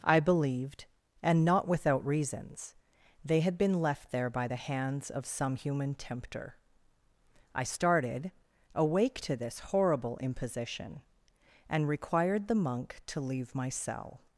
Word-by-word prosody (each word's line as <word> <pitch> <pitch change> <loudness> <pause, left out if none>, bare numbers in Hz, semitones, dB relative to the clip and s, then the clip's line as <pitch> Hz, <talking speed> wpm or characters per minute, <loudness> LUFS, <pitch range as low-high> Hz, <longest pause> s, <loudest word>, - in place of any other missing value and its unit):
I 160 0 +8
believed, 140 -6 +1 0.4
and 165 -1 +5
not 180 +2 +5
without 150 -7 +2
reasons, 145 -1 -3 0.5
they 160 +1 +4
had 180 +1 +1
been 195 -3 +3
left 145 -3 -1
there 125 0 0
by 125 0 -2
the 125 +1 -3
hands 135 0 -3
of 140 -2 -6
some 135 -2 -1
human 140 +1 -3
tempter. 125 -2 -10 1.0
I 130 - 0
started, 165 0 +2 0.4
awake 185 +11 +3
to 140 - -2
this 120 -1 -7
horrible 150 -12 +2
imposition, 125 -2 -6 0.7
and 150 -1 +2
required 170 +7 +1
the 235 - +3
monk 125 - -2
to 155 - -5
leave 130 -2 -5
my 130 -1 -2
cell. 125 - -6
140 Hz, 140 wpm, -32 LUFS, 130-170 Hz, 1.0 s, I